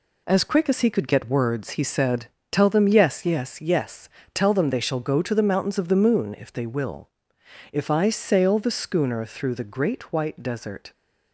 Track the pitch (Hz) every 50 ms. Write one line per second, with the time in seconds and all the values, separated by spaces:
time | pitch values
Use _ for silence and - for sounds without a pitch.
0 | _ _ _ _ _ - 190 190 - - - 302 311 - 262 - - 226 - 202
1 | 147 - 147 131 - 110 131 139 127 117 117 113 98 - - - 143 - - -
2 | 135 127 123 123 - - _ _ _ _ - 190 202 202 202 214 208 196 208 220
3 | 185 143 - - - 175 165 143 127 - - - 151 160 175 151 113 - - -
4 | - - _ - - _ _ - 196 202 214 196 165 143 127 123 113 - 135 127
5 | 120 - 139 147 180 - 214 208 214 202 190 190 - 202 196 - 180 170 190 190
6 | 202 233 240 180 110 104 104 - 117 - _ 127 117 113 120 143 139 110 76 73
7 | - _ _ _ _ _ _ _ _ - - - - - - 147 139 - 151 156
8 | 185 220 220 - - - 208 190 185 185 202 220 208 247 - - - - - 170
9 | 143 127 120 113 113 113 - - - 131 120 120 117 104 104 127 139 190 254 -
10 | - - - 160 151 156 - - 120 127 120 113 - 107 98 - _ - _ _
11 | _ _ _ _ _ _